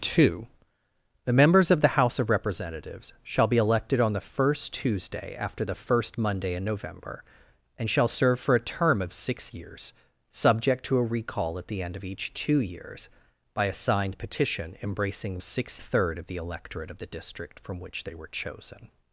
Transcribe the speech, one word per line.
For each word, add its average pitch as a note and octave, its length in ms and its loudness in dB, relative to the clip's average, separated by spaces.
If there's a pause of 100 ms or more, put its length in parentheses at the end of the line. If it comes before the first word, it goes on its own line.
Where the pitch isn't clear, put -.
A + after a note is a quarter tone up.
Two. G#2+ 460 4 (760)
The A#2+ 80 2
members E3 360 8
of E3 120 6
the D3 80 6
House B2+ 280 2
of A2+ 120 0
Representatives F2+ 840 -2 (100)
shall - 240 2
be A#2 100 4
elected A2+ 420 2
on A2 140 4
the G2 80 -2
first - 520 0
Tuesday F#2+ 640 -4
after G#2+ 260 -4
the F#2+ 120 -4
first - 420 0
Monday F#2+ 380 0
in F#2 80 -4
November, F#2+ 600 -8 (540)
and A2+ 120 -4
shall C3 180 4
serve B2+ 320 4
for C3 160 2
a A#2+ 40 4
term C3+ 420 0
of F2+ 120 -4
six - 400 -2
years, - 400 -12 (380)
subject B2+ 540 2
to C3 120 2
a B2 60 2
recall A2 560 -4
at F2+ 80 -12
the G2 160 -4
end F2+ 120 -6
of F#2+ 80 -8
each F#2+ 300 -8
two D3 260 0
years - 500 -6 (440)
by G#2+ 120 2
a G2 80 0
signed G2+ 440 2
petition G2 640 -4
embracing G2 600 -2
six - 400 -2
third F2 420 0
of E2+ 100 -12
the F2+ 100 -4
electorate E2+ 520 -8
of D#2 100 -14
the - 80 -10
district - 520 -8
from F#2 220 -10
which - 240 -10
they E2 100 -8
were E2 140 -14
chosen. - 600 -10 (240)